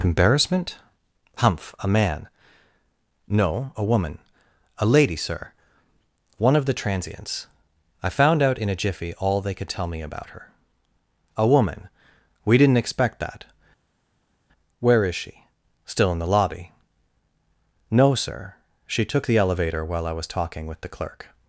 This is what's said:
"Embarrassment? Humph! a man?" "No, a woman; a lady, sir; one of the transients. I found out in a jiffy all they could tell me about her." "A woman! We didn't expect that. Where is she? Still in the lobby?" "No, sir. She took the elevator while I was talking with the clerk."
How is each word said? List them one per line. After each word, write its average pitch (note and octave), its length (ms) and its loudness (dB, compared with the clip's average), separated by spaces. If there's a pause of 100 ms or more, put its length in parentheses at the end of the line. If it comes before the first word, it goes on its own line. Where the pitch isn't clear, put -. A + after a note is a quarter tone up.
"Embarrassment? A2+ 760 2 (580)
Humph! - 420 0
a G2 80 -4
man?" G2 420 0 (960)
"No, G#2 480 0
a G#2+ 80 -4
woman; F#2+ 360 0 (580)
a G#2 80 0
lady, A#2+ 320 4
sir; - 340 -10 (840)
one B2+ 180 4
of C#3+ 80 2
the C3 80 0
transients. - 760 -6 (540)
I F#2+ 60 -4
found D3 340 2
out C3 160 2
in G#2 120 -2
a F#2+ 60 -2
jiffy F2 400 -6
all G2 260 0
they G2 120 -4
could - 140 -8
tell F2+ 200 -6
me E2 140 -8
about - 280 -12
her." - 240 -20 (800)
"A A2 100 0
woman! A#2+ 440 2 (560)
We A2 100 6
didn't C3 240 6
expect - 400 -4
that. - 240 -8 (1400)
Where A#2+ 240 4
is F2 100 -2
she? - 300 -14 (400)
Still G2 260 2
in E2+ 80 -2
the E2 80 -4
lobby?" F2 460 0 (1160)
"No, C3 260 6
sir. - 400 -10 (300)
She - 200 -2
took - 220 -4
the A2+ 100 2
elevator E2+ 480 0
while E2+ 200 -4
I E2 80 -4
was D#2+ 140 -8
talking E2 400 -6
with D#2+ 140 -12
the - 80 -12
clerk." - 440 -12 (160)